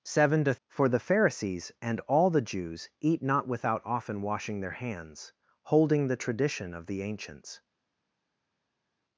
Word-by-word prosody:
Seven 150 0 +4
to. 135 -2 +3
For 140 -2 +2
the 125 0 +2
Pharisees 125 - +1
and 115 -1 -3
all 160 +8 +5
the 150 -4 +3
Jews 85 -6 -8
eat 160 0 +1
not 135 +1 +1
without 120 -3 -1
often 110 -2 -4
washing 105 0 -4
their 95 +5 -7
hands, 85 -11 -9 0.3
holding 150 -2 +4
the 130 - 0
tradition 125 -7 -2
of 85 0 -13
the 95 -1 -5
ancients. 100 -8 -10
120 Hz, 145 wpm, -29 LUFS, 100-145 Hz, 0.3 s, all